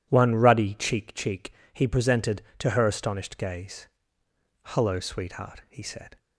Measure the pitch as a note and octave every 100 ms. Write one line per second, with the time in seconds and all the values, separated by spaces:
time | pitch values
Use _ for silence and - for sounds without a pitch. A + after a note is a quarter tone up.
0 | _ C3 B2 A2+ A#2+ A2+ G2+ G2+ - A#2+
1 | - - B2 F#2+ - _ _ - B2+ C3
2 | A#2 B2 A2+ G#2 - _ C3+ B2 A2 -
3 | A2 G2 - - F#2+ F2 F#2+ - - _
4 | _ _ _ _ _ _ - - A2 F#2
5 | - - F2+ - G2 - _ - G#2 -
6 | - - _